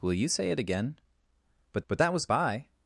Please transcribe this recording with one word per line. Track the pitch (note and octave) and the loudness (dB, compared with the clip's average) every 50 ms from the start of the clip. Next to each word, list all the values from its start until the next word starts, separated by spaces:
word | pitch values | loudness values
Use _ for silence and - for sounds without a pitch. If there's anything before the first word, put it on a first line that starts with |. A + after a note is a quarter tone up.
"Will | - F2+ F2+ | 2 0 0
you | F2+ A#2+ | 2 0
say | E3+ - - F#3+ F3+ | 0 0 0 0 0
it | E3+ - | 0 -2
again?" | G#2+ F2+ F#2 F#2+ G#2+ C3+ D3+ _ _ _ _ _ _ _ _ _ _ _ _ _ _ _ | -2 -2 -2 -2 -2 -4 -6 _ _ _ _ _ _ _ _ _ _ _ _ _ _ _
"But | - - - | -6 -6 -2
but | - G2 | -2 2
that | - D#3+ E3+ F3+ | 2 2 2 2
was | E3 - | -2 0
bye." | - A2+ C#3 F3 C3+ G2+ A#2+ C#3+ _ _ _ _ | 0 0 2 2 0 -2 -4 -8 _ _ _ _